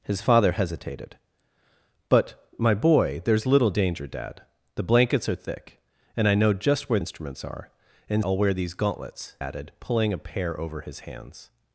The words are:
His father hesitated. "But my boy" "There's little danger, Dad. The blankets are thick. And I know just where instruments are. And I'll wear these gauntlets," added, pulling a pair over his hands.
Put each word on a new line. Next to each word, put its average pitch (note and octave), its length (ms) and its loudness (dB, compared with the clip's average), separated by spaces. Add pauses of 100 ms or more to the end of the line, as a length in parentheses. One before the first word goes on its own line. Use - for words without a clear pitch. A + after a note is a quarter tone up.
His G2+ 180 -4
father A2+ 320 4
hesitated. D#2+ 640 -4 (920)
"But - 380 2 (100)
my A2+ 160 2
boy" G#2 520 2
"There's A2 200 2
little B2+ 240 4
danger, F2 380 0
Dad. A#1 340 -8 (340)
The G2+ 80 -2
blankets A#2+ 460 2
are F#2+ 60 -2
thick. - 440 -12 (380)
And G#2+ 100 2
I G2+ 80 4
know G#2+ 180 4
just C#3 360 -2
where A2 100 2
instruments D#2 460 -8
are. - 260 -12 (400)
And G#2+ 160 0
I'll F#2+ 180 0
wear G2 160 2
these F2+ 200 -2
gauntlets," - 640 -6
added, C#2 420 -8
pulling A2 340 0
a E2 40 -4
pair E2+ 400 -4
over D#2 220 -6
his C#2+ 200 -12
hands. A#1+ 500 -16 (240)